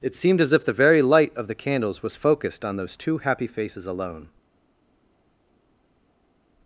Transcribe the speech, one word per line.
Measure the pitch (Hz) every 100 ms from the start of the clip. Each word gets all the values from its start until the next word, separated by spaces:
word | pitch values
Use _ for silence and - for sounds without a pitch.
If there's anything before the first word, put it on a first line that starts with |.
It | 127
seemed | - 175 185
as | 147
if | 156
the | -
very | 110 143 160
light | 131 156 151
of | - 107
the |
candles | 110 139 139 107 90
was | 110
focused | - 147 147 95 -
on | 107
those | 98 92 -
two | - 160
happy | 139 127 117
faces | - 107 -
alone. | 92 92 92 80 76 _ _ _ _ _ _ _ _ _ _ _ _ _ _ _ _ _ _ _ _ _ _ _